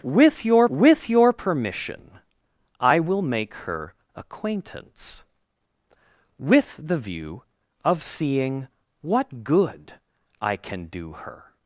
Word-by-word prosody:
With 295 +3 +5
your 230 +1 +6
with 305 +3 +5
your 235 +1 +6
permission 145 - -4 0.6
I 125 +6 +5
will 190 +4 -1
make 115 - -3
her - - -8 0.2
acquaintance, 215 -2 -9 1.1
with 280 -1 +3
the 165 +2 -3
view 85 - -11 0.4
of 170 0 +1
seeing 135 -3 -3 0.3
what 175 - -2
good 150 - 0 0.5
I - - -2
can 90 -4 -11
do 80 -1 -13
her." - - -17
160 Hz, 110 wpm, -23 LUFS, -, 1.1 s, your